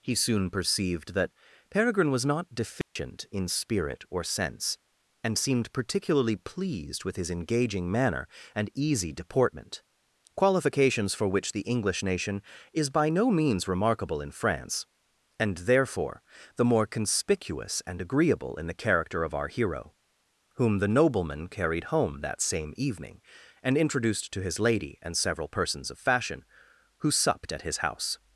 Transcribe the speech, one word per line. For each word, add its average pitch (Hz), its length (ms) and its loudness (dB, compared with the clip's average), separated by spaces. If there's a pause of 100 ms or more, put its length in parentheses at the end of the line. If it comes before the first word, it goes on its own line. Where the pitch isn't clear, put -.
He 123 140 -2
soon 101 340 2
perceived 90 640 -2
that 90 180 2 (380)
Peregrine 202 420 2
was 127 140 0
not 143 280 -2
deficient - 800 -8
in 95 160 -2
spirit 82 600 -2
or 87 140 -4
sense, - 540 -4 (460)
and 110 140 0
seemed 123 340 0
particularly 135 640 0
pleased 104 720 -8
with 92 100 -4
his 87 140 -4
engaging 92 600 0
manner 101 380 0 (280)
and 107 180 -2
easy 123 400 0
deportment, - 680 -2 (520)
qualifications 139 800 4
for 107 140 0
which 95 240 0
the 104 100 -4
English 110 420 0
nation 98 380 -2 (320)
is 151 160 0
by 151 200 2
no 190 200 4
means 151 380 4
remarkable 92 540 0
in 71 100 -8
France, 71 560 -2 (520)
and 101 200 0
therefore 95 640 0 (320)
the 123 100 2
more 113 220 4
conspicuous - 1000 -2
and 90 160 -8
agreeable 120 560 2
in 80 80 -8
the 82 80 -4
character 85 500 0
of 76 120 -4
our 73 120 -2
hero, 80 460 -2 (640)
whom 110 240 4
the 101 80 2
nobleman 101 600 2
carried 85 380 -2
home 92 360 -2
that - 200 -6
same 78 340 -2
evening, 113 460 -6 (400)
and 131 160 2
introduced 127 540 2
to 98 100 -4
his 92 180 -4
lady 104 440 0
and 85 120 -8
several 82 320 0
persons 76 440 -4
of - 80 -14
fashion 117 440 0 (540)
who 151 140 0
supped - 400 0
at 71 100 -8
his 76 160 -4
house. - 400 -4 (180)